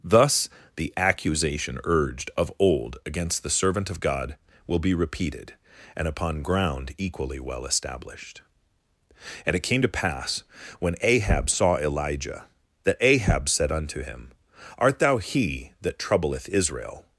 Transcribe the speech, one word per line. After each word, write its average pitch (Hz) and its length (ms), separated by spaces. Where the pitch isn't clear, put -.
Thus 113 460
the - 220
accusation 78 840
urged 71 520
of 85 240
old 67 460
against 85 380
the - 60
servant 95 400
of 87 100
God 69 360
will 85 120
be 92 140
repeated, 85 600
and 80 120
upon 78 340
ground 71 560
equally 69 420
well 64 260
established: - 760
"And 80 100
it 90 80
came 127 200
to 123 60
pass, - 540
when 85 240
Ahab 98 480
saw 87 260
Elijah, 73 680
that 95 160
Ahab 95 480
said 73 220
unto 76 320
him, 58 300
Art 131 200
thou 139 200
he 80 600
that - 180
troubleth 76 500
Israel? 67 560